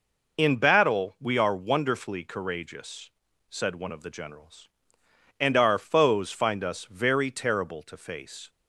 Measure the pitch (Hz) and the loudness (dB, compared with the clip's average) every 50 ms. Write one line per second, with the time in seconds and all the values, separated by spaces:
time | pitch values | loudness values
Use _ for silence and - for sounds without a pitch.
0 | _ _ _ _ _ _ _ - 156 151 135 117 135 143 175 208 202 151 113 101 | _ _ _ _ _ _ _ 2 2 2 2 4 4 4 6 6 4 4 2 0
1 | 92 98 - _ 135 120 123 120 110 104 101 92 92 107 135 151 151 131 123 - | -2 -4 -8 _ -6 -2 2 2 2 2 2 -2 -2 0 0 0 2 -2 -2 -4
2 | - - 101 90 80 - - 107 92 95 87 87 82 - - 71 - - - - | -4 -8 -8 -8 -8 -10 -10 -8 -6 -6 -6 -6 -8 -12 -16 -16 -16 -16 -16 -16
3 | - - _ _ _ _ _ _ _ _ - - 117 98 87 85 90 87 85 78 | -18 -20 _ _ _ _ _ _ _ _ -8 -4 -4 -4 -4 -6 -10 -10 -10 -10
4 | 78 85 - - 82 76 76 76 78 _ - - - _ _ _ _ _ _ _ | -12 -14 -12 -12 -14 -14 -14 -18 -20 _ -20 -20 -20 _ _ _ _ _ _ _
5 | _ _ _ _ _ _ _ _ 139 139 127 123 120 110 104 95 - - - 160 | _ _ _ _ _ _ _ _ 0 2 4 6 6 6 4 2 0 2 4 6
6 | 156 131 113 101 95 - - - 120 113 104 98 95 90 85 - - _ 92 90 | 6 6 4 2 0 -6 -4 -2 0 0 0 -2 -4 -6 -6 -8 -12 _ -8 -2
7 | 117 127 135 139 139 135 127 - - 123 110 101 92 80 82 78 - - 92 - | 0 0 2 0 -2 -4 -6 -4 -2 0 0 0 -2 -4 -8 -14 -14 -16 -20 -16
8 | - - 87 73 67 - - - - - _ _ _ | -12 -12 -12 -12 -12 -16 -18 -18 -18 -20 _ _ _